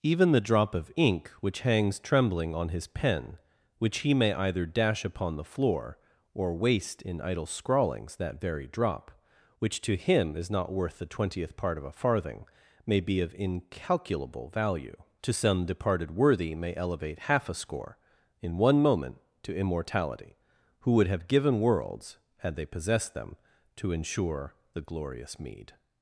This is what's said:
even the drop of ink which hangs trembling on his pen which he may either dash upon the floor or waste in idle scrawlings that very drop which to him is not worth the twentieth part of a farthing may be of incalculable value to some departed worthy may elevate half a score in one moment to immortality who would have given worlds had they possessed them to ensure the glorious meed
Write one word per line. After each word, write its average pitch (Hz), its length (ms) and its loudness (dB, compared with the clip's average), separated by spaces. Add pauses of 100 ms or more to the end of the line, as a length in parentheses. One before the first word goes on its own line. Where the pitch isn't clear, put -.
even 170 280 6
the 127 100 6
drop 107 320 4
of 82 220 -4
ink 107 340 2 (120)
which 95 200 -2
hangs 107 380 2
trembling 87 560 2
on 85 140 -2
his 85 180 -4
pen 85 500 -2 (420)
which 110 200 0
he 143 140 2
may 110 200 4
either 90 320 0
dash 107 380 0
upon 87 320 -4
the 73 80 -8
floor 78 560 -2 (360)
or 90 200 -2
waste 104 480 0
in 87 180 -6
idle 85 260 -4
scrawlings 87 680 -2
that 78 240 -6
very 76 280 -4
drop 107 520 -4 (380)
which - 240 -4
to 104 140 0
him 92 400 2
is 87 160 -6
not 95 200 -2
worth 92 280 -2
the 87 60 -8
twentieth 90 500 -4
part 85 220 -2
of 71 60 -10
a 69 80 -10
farthing 85 540 -2 (400)
may 104 140 4
be 92 200 0
of 85 140 0
incalculable 90 1160 -4
value 85 460 -4 (240)
to - 140 -2
some 92 320 2
departed 85 460 -2
worthy 90 420 2
may 85 220 -6
elevate 80 420 -4
half - 300 0
a 85 60 -6
score - 440 -10 (420)
in 85 160 -4
one 131 240 6
moment 85 380 2 (240)
to 80 140 -8
immortality 87 800 -2 (440)
who 127 120 2
would 107 160 6
have 90 180 -2
given 135 340 4
worlds 69 580 -2 (200)
had 85 160 -4
they 78 120 -6
possessed 101 480 -2
them 55 220 -10 (380)
to 98 160 -4
ensure 80 640 -2 (200)
the 82 80 -6
glorious 69 580 -10
meed 53 340 -12 (280)